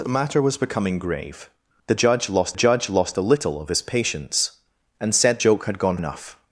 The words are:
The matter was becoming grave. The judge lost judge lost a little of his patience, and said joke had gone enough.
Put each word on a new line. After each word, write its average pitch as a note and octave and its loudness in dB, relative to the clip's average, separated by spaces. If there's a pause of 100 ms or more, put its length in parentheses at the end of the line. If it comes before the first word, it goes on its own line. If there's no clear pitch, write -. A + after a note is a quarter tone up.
The - -6
matter C#3 0
was C3+ 0
becoming G2 -2
grave. E2 -8 (340)
The - 0
judge A#2+ 2
lost F#2+ 0
judge B2 2
lost F#2+ 0
a F#2+ 0
little F#2 0
of D#2 -10
his F2 0
patience, - -4 (440)
and A2 0
said A#2+ 2
joke G#2+ 4
had G2 -4
gone F#2 0
enough. - -8 (140)